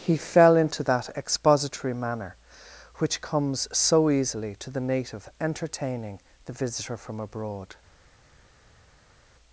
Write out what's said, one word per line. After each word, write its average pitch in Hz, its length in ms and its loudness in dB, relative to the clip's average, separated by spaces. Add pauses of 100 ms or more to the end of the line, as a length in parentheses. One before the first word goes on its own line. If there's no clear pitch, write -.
He 165 160 0
fell 165 380 8
into 160 300 2
that 123 240 0
expository 143 840 0
manner 117 420 -6 (600)
which - 260 -2
comes 143 500 -2
so 156 380 4
easily 113 500 0
to - 100 -12
the 131 100 -6
native 127 480 -4 (140)
entertaining 131 800 -6 (240)
the 135 80 -10
visitor 123 420 -6
from 110 240 -10
abroad. 104 560 -10 (1800)